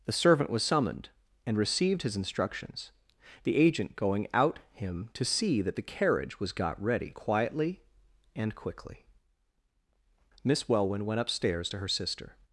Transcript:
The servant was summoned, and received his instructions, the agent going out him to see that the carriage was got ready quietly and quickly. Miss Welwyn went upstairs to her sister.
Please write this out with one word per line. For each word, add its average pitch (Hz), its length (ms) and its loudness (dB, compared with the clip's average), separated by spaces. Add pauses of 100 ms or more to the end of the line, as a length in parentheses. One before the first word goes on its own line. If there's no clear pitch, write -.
The - 60 -2
servant 156 380 6
was 113 140 0
summoned, 123 480 0 (360)
and 113 120 0
received 185 460 2
his 107 120 -2
instructions, - 800 -4 (500)
the 117 140 0
agent 156 400 4
going 101 360 0
out 135 260 2 (120)
him 92 440 -6
to 127 100 -2
see 147 380 2
that 92 140 -2
the 110 60 -4
carriage 80 560 0
was 98 140 -4
got 82 280 -2
ready 107 300 -2
quietly 147 760 0 (520)
and 110 220 -2
quickly. - 500 -10 (1400)
Miss 143 240 0
Welwyn 101 380 2
went 110 140 0
upstairs 90 500 -2
to 104 100 -6
her 98 100 -4
sister. - 480 -6 (160)